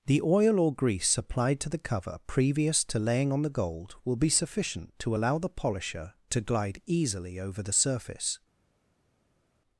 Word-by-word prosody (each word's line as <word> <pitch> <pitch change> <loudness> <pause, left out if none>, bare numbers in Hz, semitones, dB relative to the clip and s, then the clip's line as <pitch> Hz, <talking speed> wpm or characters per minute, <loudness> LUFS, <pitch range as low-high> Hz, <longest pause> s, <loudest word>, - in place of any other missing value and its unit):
The 145 +2 +4
oil 205 +5 +5
or 160 -3 +3
grease 110 -9 +3
applied 130 +3 -1
to 155 - -4
the 170 - -3
cover 115 - -6
previous 150 +4 +3
to - - -3
laying 120 +5 +1
on 140 +2 0
the 150 -2 -3
gold 85 +2 -5
will 125 0 -2
be 155 +7 +2
sufficient 170 +5 0
to 115 - -2
allow 120 +8 +1
the 185 - -4
polisher 90 -3 -5 0.2
to 120 - 0
glide 105 -4 -2
easily 100 - -2
over 95 +2 -7
the 100 0 -4
surface. 125 +2 +2
125 Hz, 165 wpm, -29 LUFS, 100-155 Hz, 0.2 s, oil